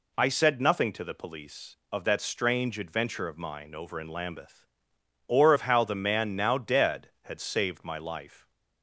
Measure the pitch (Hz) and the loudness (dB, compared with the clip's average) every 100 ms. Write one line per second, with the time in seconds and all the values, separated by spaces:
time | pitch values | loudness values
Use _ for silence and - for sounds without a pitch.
0 | _ - 131 - 156 131 139 180 117 - | _ 0 0 4 2 4 2 2 0 -2
1 | 85 - 87 80 71 - - - _ 104 | -10 -8 -10 -10 -14 -18 -20 -20 _ -4
2 | 90 101 - - 120 123 123 104 90 113 | 0 0 -2 -2 0 2 -2 -4 -4 -2
3 | 117 - 87 78 82 73 76 76 82 82 | -2 -4 -6 -6 -8 -8 -10 -10 -8 -8
4 | 80 82 87 78 73 - _ _ _ _ | -6 -6 -6 -8 -16 -20 _ _ _ _
5 | _ _ - 123 151 143 127 120 107 98 | _ _ 0 6 6 6 4 4 4 0
6 | 101 107 110 98 107 131 113 131 98 71 | 0 0 0 0 0 0 2 2 4 0
7 | - _ - 80 - 113 95 82 85 80 | -12 _ -14 -10 -4 -2 -2 -4 -8 -8
8 | 80 80 71 - _ _ _ _ | -6 -8 -10 -20 _ _ _ _